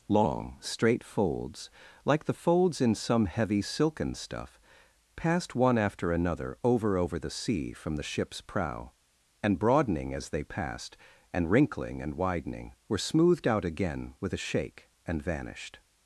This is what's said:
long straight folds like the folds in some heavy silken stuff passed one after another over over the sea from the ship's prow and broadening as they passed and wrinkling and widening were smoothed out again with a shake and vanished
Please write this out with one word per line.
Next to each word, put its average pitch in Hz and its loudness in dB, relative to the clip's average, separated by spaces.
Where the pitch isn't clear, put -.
long 67 2
straight - 0
folds 69 -2
like 147 2
the - -2
folds 175 2
in 117 4
some 113 2
heavy 104 0
silken 98 -2
stuff - -10
passed 170 -2
one 123 4
after 101 2
another 82 0
over 110 4
over 85 0
the 76 -6
sea 73 -4
from 80 -4
the 71 -4
ship's - -4
prow 64 -6
and 101 2
broadening 104 2
as 69 -6
they 73 -2
passed - -8
and 85 0
wrinkling 67 2
and 71 -6
widening 67 -4
were 110 0
smoothed 165 2
out 104 2
again 76 -4
with 95 -4
a 85 -6
shake - -6
and 80 -2
vanished 71 -8